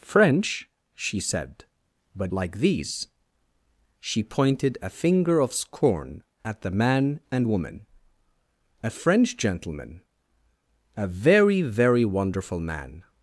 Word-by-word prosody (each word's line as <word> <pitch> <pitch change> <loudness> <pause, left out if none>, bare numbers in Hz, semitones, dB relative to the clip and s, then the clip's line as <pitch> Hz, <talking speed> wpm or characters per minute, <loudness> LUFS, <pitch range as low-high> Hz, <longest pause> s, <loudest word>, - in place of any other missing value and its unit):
"French," - - +3 0.3
she - - -4
said, - - -5 0.5
"but 95 -2 -6
like 90 -2 -5
these," - - -1 0.9
she 110 - -3
pointed 135 +2 0
a 95 - -7
finger 170 - +2
of 130 - 0
scorn - - -2 0.2
at 110 -1 -8
the 95 - -5
man 135 - +1
and 125 -2 0
woman. 100 -2 -4 1.0
"A 110 - -2
French 225 - +2
gentleman. 85 - -5 0.9
A 105 -2 -4
very, 190 - +5
very 120 - +3
wonderful 95 -3 -3
man." 80 -1 -9
110 Hz, 115 wpm, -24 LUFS, 95-135 Hz, 1.0 s, very